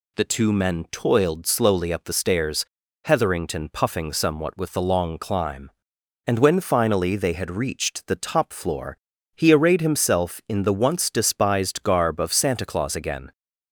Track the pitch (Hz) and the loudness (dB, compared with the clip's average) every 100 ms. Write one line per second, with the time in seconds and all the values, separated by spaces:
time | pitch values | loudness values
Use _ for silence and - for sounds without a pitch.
0 | _ - 104 - 110 104 92 85 82 - | _ -6 -4 0 2 2 0 -2 -8 -6
1 | 151 123 87 80 - - 113 92 85 82 | 2 2 2 -2 -4 2 2 2 -2 -6
2 | - - - 87 78 76 - _ _ _ | -4 -4 0 0 0 -4 -8 _ _ _
3 | - 147 104 87 82 85 78 - 127 90 | 0 2 4 0 -2 -6 -8 -4 -2 -2
4 | 78 - 87 78 78 - 90 95 92 92 | -6 -2 -2 -2 -8 -6 -6 -2 0 0
5 | 87 80 - 95 78 69 69 _ _ _ | -2 -6 -4 -4 -4 -8 -16 _ _ _
6 | _ _ - 113 147 185 - 127 113 101 | _ _ -4 4 4 4 2 2 4 2
7 | 90 101 95 82 90 92 131 - - - | 0 0 -2 -2 -6 -6 -6 -4 -6 -6
8 | - 95 - 165 - - - 69 - - | -6 -6 -2 -2 -2 -6 -6 -6 -8 -14
9 | _ _ _ - 165 151 165 180 160 147 | _ _ _ 2 6 6 6 2 2 0
10 | - 90 87 - - 101 98 98 123 175 | 2 2 0 -6 -4 0 0 2 2 0
11 | - 117 - - 104 98 92 - 104 90 | -2 0 -2 2 2 2 -2 -4 0 2
12 | 85 78 80 - 143 123 120 87 71 85 | 2 0 -2 0 0 -2 -4 -4 -4 -4
13 | 78 69 67 _ _ _ _ | -6 -8 -12 _ _ _ _